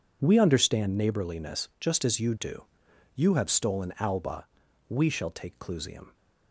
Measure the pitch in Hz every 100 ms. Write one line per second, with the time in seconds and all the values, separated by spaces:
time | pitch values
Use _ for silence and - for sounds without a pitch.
0 | _ _ 143 220 202 131 - 113 101 98
1 | 107 104 85 82 76 - - _ 165 160
2 | 123 110 117 113 - - - _ _ _
3 | _ - 180 165 98 - 113 98 92 -
4 | 107 95 78 78 - _ _ _ _ 117
5 | 156 - 85 - 87 _ - 85 76 -
6 | - _ _ _ _